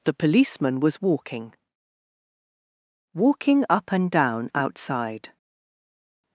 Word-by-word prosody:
The 155 - 0
policeman 150 - +1
was 155 +1 0
walking 130 - -4 1.6
walking 280 - +2
up 180 +6 +1
and 185 -1 0
down 125 -9 0
outside. 120 -5 -4
155 Hz, 85 wpm, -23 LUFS, 130-190 Hz, 1.6 s, walking